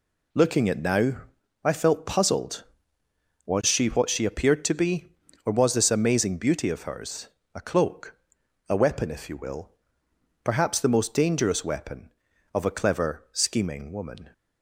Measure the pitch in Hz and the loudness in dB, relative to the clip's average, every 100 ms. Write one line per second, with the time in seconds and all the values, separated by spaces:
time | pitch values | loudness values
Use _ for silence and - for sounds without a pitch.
0 | _ _ _ - 165 156 107 80 87 98 | _ _ _ 2 4 4 2 0 2 2
1 | 123 123 - _ _ _ 147 160 165 156 | 2 -2 -14 _ _ _ -2 2 2 2
2 | - - 196 139 127 - - _ _ _ | 0 0 2 0 -4 -12 -16 _ _ _
3 | _ _ _ _ - 98 - - 120 117 | _ _ _ _ -2 0 0 0 2 2
4 | 123 - 107 - 131 151 151 156 175 180 | 0 0 -2 2 2 2 0 0 0 -2
5 | - _ _ _ - 110 127 120 - 110 | -8 _ _ _ -2 2 2 4 2 2
6 | 113 123 101 87 110 175 101 76 - 62 | 2 2 0 -2 0 0 -2 -4 -8 -10
7 | 57 - - _ _ - - 180 139 - | -10 -14 -16 _ _ -16 -2 0 0 -4
8 | - _ _ _ _ _ _ 98 135 - | -20 _ _ _ _ _ _ 2 2 2
9 | 95 73 - 71 65 69 87 _ _ _ | -6 -6 -10 -10 -8 -10 -12 _ _ _
10 | _ _ _ _ - 117 170 - 131 117 | _ _ _ _ -2 0 0 0 2 2
11 | 107 - 160 156 113 87 82 71 - 65 | 2 0 0 2 0 0 -2 -6 -8 -14
12 | - _ _ _ _ 101 92 - 107 87 | -16 _ _ _ _ -2 -2 0 0 2
13 | 80 76 _ - - 117 92 71 69 101 | -2 -4 _ -4 -2 0 -2 -6 -10 -10
14 | 80 60 - _ _ _ | -10 -14 -20 _ _ _